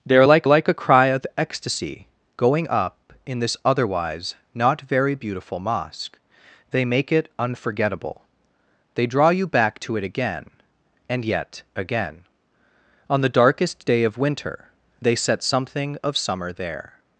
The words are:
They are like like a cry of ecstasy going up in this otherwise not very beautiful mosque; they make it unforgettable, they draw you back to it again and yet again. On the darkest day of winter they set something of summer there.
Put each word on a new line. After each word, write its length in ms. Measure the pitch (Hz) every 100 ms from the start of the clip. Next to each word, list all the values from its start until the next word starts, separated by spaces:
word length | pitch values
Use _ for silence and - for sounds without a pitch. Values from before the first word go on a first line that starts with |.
They 120 | - 131
are 80 |
like 240 | 135 156
like 240 | 139 151 156
a 60 |
cry 320 | 170 - 131 131
of 200 | 135 - -
ecstasy 680 | 156 - - - 80 - - _ _ -
going 320 | 120 151 165
up 440 | 113 90 _ _ - -
in 120 | 123
this 180 | 117 -
otherwise 720 | 127 135 113 90 82 80 90 - _
not 260 | 117 123 151
very 320 | 135 131 139
beautiful 460 | 139 110 92 - 92
mosque; 580 | 98 113 78 - - _ _ _ - _ _
they 140 | 131
make 260 | 123 123 147
it 180 | 160 156 -
unforgettable, 840 | 123 123 120 104 107 95 - - _ _ _ _ _ _ _
they 120 | - 120
draw 240 | 131 156
you 160 | 180 185
back 320 | 127 107 -
to 160 | - 110
it 80 |
again 460 | 95 107 123 80 - _ _ _ _ _ -
and 160 | 127
yet 380 | 110 90 73 - _
again. 500 | - 92 117 85 80 85 _ _ _ _ _ _ _ _
On 140 | 139
the 60 | 131
darkest 560 | 127 123 147 180 -
day 180 | - 120
of 160 | 113 120
winter 480 | 139 143 - - - _ _ _
they 140 | 120
set 280 | 117 - 110
something 540 | - 127 131 147 143 143
of 140 | 143 143
summer 360 | - 92 90
there. 400 | 90 87 76 - _ _